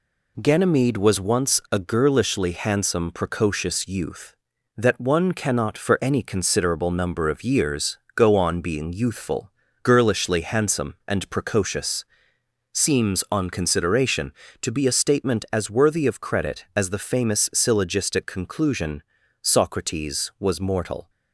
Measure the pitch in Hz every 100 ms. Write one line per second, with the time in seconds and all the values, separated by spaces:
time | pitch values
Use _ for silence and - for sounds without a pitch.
0 | _ _ _ - 110 156 190 147 123 101
1 | 104 95 95 120 139 - - 104 87 113
2 | 143 135 101 - 90 85 107 101 95 87
3 | 85 - 92 - 107 - 90 - - 95
4 | 80 - - _ _ _ _ - 120 -
5 | 123 156 185 175 147 120 107 - - 113
6 | 127 139 - 95 87 107 87 80 87 90
7 | 90 80 78 76 117 135 73 73 - -
8 | _ - 113 101 87 85 85 76 80 90
9 | 120 - - 76 - _ _ _ - 123
10 | 113 92 - 87 80 113 104 - 71 -
11 | - 101 - - - 113 92 - - -
12 | - _ _ _ _ _ _ - - 135
13 | 107 92 - 101 90 - 87 98 85 117
14 | 131 - 69 _ - _ - 117 131 -
15 | - 143 - 113 - 110 101 107 151 160
16 | 135 - - 101 76 - - 104 95 104
17 | - 127 117 104 - - - 107 90 98
18 | - 95 - 98 90 - 156 120 80 73
19 | _ _ _ _ - 127 90 98 - 82
20 | 76 67 - _ 98 82 95 95 82 -
21 | - _ _